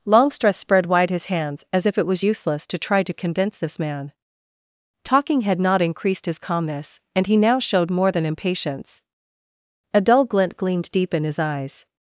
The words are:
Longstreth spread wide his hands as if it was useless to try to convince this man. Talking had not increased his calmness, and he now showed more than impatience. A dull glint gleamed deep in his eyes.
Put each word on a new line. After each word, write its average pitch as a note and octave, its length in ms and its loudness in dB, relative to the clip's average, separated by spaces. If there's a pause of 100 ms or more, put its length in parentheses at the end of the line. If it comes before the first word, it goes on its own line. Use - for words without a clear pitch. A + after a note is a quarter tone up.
Longstreth A3+ 500 4
spread F#3 320 2
wide F3+ 220 2
his F3 160 -4
hands D3+ 460 -4
as F3+ 140 0
if G#3 120 0
it E3+ 100 0
was F#3 180 0
useless E3+ 440 -2
to E3+ 120 -4
try G3 240 0
to F3 100 -6
convince F#3 460 -4
this D#3 200 -6
man. C#3+ 340 -6 (880)
Talking C#4+ 380 2
had G3 180 0
not F#3 220 2
increased F3 440 -2
his E3 140 -4
calmness, D#3 640 -6 (140)
and F#3+ 120 0
he G#3+ 80 4
now A3 240 4
showed F3+ 320 0
more F#3 200 2
than E3+ 140 -2
impatience. D#3+ 760 -6 (920)
A G#3 80 4
dull A#3+ 240 4
glint F#3+ 300 0
gleamed F3+ 360 -2
deep F#3 220 0
in D#3 120 0
his D3+ 140 -4
eyes. C#3+ 460 -6 (220)